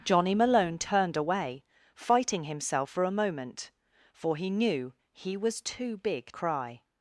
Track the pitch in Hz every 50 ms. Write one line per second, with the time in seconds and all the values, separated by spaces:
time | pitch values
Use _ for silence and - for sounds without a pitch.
0 | - - 190 175 175 185 196 214 233 254 247 220 185 170 165 165 - - 202 196
1 | 190 175 151 156 151 160 185 196 165 127 123 139 _ _ _ _ _ _ _ -
2 | - - 240 247 254 - 214 175 151 147 151 147 - - 156 135 139 - - 180
3 | 180 185 196 208 214 202 165 139 127 127 - - - - _ _ _ _ _ _
4 | _ _ _ _ - 165 156 147 180 190 196 208 233 226 165 135 127 131 - _
5 | _ _ _ - - 185 190 202 208 226 220 - _ - - - 254 247 220 196
6 | - 214 170 127 - - - - 180 170 156 139 123 120 120 123 _ _ _ _